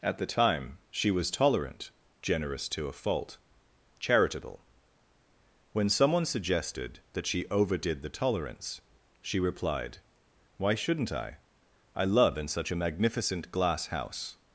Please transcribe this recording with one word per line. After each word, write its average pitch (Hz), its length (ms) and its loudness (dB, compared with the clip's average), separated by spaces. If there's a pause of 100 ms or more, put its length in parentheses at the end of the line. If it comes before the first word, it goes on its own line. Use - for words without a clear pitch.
At 95 140 -2
the 95 80 -2
time 78 540 0 (120)
she - 200 0
was 90 180 0
tolerant, 104 600 0 (300)
generous 76 480 -2
to 76 180 -4
a 67 60 -6
fault, - 440 -2 (640)
charitable. 90 640 2 (1080)
When 104 160 2
someone 160 360 4
suggested 82 760 -2 (140)
that 85 120 -4
she - 220 -2
overdid 90 540 2
the 76 80 -8
tolerance, 90 720 -4 (400)
she - 180 -2
replied, 76 580 -2 (600)
"Why 101 160 2
shouldn't 156 380 0
I? 57 260 -6 (560)
I 95 100 0
love 98 320 6
in 76 120 -4
such - 220 -4
a 87 60 -2
magnificent 87 760 0
glass 87 380 0
house." - 480 -6 (180)